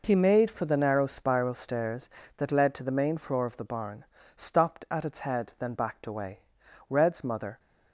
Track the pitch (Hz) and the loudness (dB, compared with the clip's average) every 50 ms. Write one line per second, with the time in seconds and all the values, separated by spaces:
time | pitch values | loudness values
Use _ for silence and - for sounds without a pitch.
0 | - - 202 185 180 190 208 214 226 208 - - 180 151 151 143 143 139 135 139 | 2 4 4 6 6 6 6 6 4 4 0 -6 -2 0 2 2 4 4 4 2
1 | 139 135 - - _ 131 127 123 123 127 120 - - - 123 120 113 113 113 123 | 2 0 -2 -2 _ 2 2 2 0 0 -2 -6 -6 -4 -4 -4 -2 -4 -4 -6
2 | - - - - - - _ - 143 135 147 143 143 139 139 - 127 131 131 135 | -10 -12 -14 -20 -20 -20 _ -6 -4 0 2 2 2 2 0 -2 -6 -2 -2 0
3 | 139 151 165 160 - - 139 127 123 120 - - 113 - 120 113 110 104 104 117 | 0 0 -2 -4 -4 -4 -2 -2 -2 -2 -6 -10 -10 -8 -8 -8 -8 -8 -12 -14
4 | - _ _ - - - _ - - - - 170 165 165 _ - - _ - 160 | -18 _ _ -20 -20 -20 _ -4 -4 2 4 2 2 2 _ -14 -10 _ -6 -4
5 | 156 151 - - - 143 127 120 113 - _ _ 127 120 120 - 117 110 - _ | -4 -6 -8 -6 -6 -4 -4 -4 -4 -6 _ _ -8 -8 -4 -4 -4 -4 -6 _
6 | - 113 107 107 101 95 101 _ _ _ _ _ _ - - - - _ 135 143 | -12 -10 -8 -8 -8 -8 -10 _ _ _ _ _ _ -20 -20 -20 -12 _ 2 4
7 | 156 175 170 - - 123 113 107 - 101 110 _ _ _ _ _ _ _ | 4 4 2 -2 -4 -4 -4 -4 -6 -10 -12 _ _ _ _ _ _ _